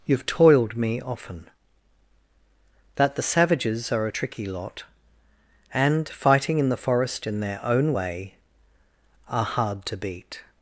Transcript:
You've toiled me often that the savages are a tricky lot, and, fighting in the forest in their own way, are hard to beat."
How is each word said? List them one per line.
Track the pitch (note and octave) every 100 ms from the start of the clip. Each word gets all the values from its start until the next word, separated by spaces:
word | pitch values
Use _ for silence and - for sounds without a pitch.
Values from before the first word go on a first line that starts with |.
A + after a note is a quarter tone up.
You've | - C3
toiled | - - E3 C#3 A2
me | A2+ A2+ A#2+
often | C3 A#2+ - F2 D#2+ _ _ _ _ _ _ _ _ _ _ _ _ _ _
that | - C#3
the | -
savages | - E3+ E3+ D#3 A2+ A2+ A#2
are | A#2 A2
a |
tricky | - B2 - G2
lot, | F#2 F#2+ - - _ _ _ _ _ _ _ _
and, | B2+ C#3 D#3 D#3
fighting | - C#3 C3+ - D#3
in | C3+
the | B2
forest | - B2 B2+ - A2
in | G#2+
their | G#2 G2+
own | A#2 A#2+ D3+
way, | A#2 F2+ F2 F#2+ _ _ _ _ _ _ _ _ _ -
are | B2
hard | A2 - G#2+ G2+ -
to | G2
beat." | G2+ F2+ _ - - _